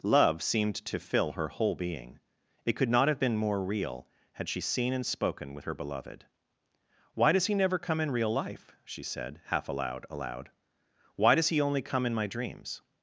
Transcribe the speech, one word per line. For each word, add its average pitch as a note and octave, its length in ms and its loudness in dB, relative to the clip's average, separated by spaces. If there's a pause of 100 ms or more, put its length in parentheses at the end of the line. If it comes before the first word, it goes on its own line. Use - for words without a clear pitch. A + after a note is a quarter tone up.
Love G2+ 380 6
seemed G#2+ 320 0
to - 240 -4
fill F2 360 0
her D#2+ 160 -2
whole G#2 260 0
being. D2 420 -6 (480)
It A#2 100 0
could B2+ 140 2
not B2 180 6
have D3 120 0
been A#2+ 180 2
more G#2 260 0
real F2+ 440 -2 (260)
had F2+ 160 -6
she - 100 -4
seen B2 340 -2
and B2+ 120 -2
spoken D#2 480 -4
with C#2+ 120 -12
her D#2+ 120 -4
beloved.' C#2 500 -8 (920)
Why B2+ 180 6
does F#3 140 2
he G#3 80 2
never F#3 240 2
come D#3+ 200 -2
in D3+ 140 0
real A2+ 200 2
life?' - 380 -4 (140)
she - 180 -10
said, C2+ 440 -8
half - 220 -2
aloud C2 400 -4
aloud.' C2 420 -8 (680)
Why A2+ 180 6
does D#3 140 2
he D3+ 120 2
only C#3+ 220 0
come B2+ 240 -2
in A#2 80 0
my G#2+ 140 0
dreams? F#2+ 520 -8 (220)